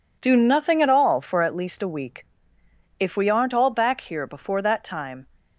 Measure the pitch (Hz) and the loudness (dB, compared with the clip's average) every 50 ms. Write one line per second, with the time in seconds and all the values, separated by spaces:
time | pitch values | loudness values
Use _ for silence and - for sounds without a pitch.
0 | _ _ _ _ - 247 262 240 233 240 269 302 302 - 330 311 302 269 262 277 | _ _ _ _ 2 4 4 4 6 4 4 2 2 2 2 2 4 4 4 4
1 | 285 214 143 131 143 - - 175 170 160 - 175 180 175 - - 202 185 156 147 | 4 4 2 0 -2 -2 0 0 0 0 -2 -6 -8 -8 -8 -8 -8 -6 -6 -6
2 | 135 120 _ - - _ _ _ _ _ _ _ _ _ _ _ _ _ _ _ | -8 -8 _ -18 -20 _ _ _ _ _ _ _ _ _ _ _ _ _ _ _
3 | 196 180 - 202 196 202 208 226 254 254 254 240 254 269 226 233 226 240 262 - | -6 -4 -2 -2 0 2 2 2 0 0 2 2 2 2 2 0 0 0 0 -4
4 | - - 170 156 139 123 - 139 - - 196 196 196 208 220 214 - - 185 160 | -8 -10 -8 -8 -8 -8 -10 -12 -6 -4 -4 -2 0 -2 -2 -2 -6 -10 -10 -8
5 | 143 135 127 131 135 _ _ _ _ _ _ | -8 -10 -12 -14 -18 _ _ _ _ _ _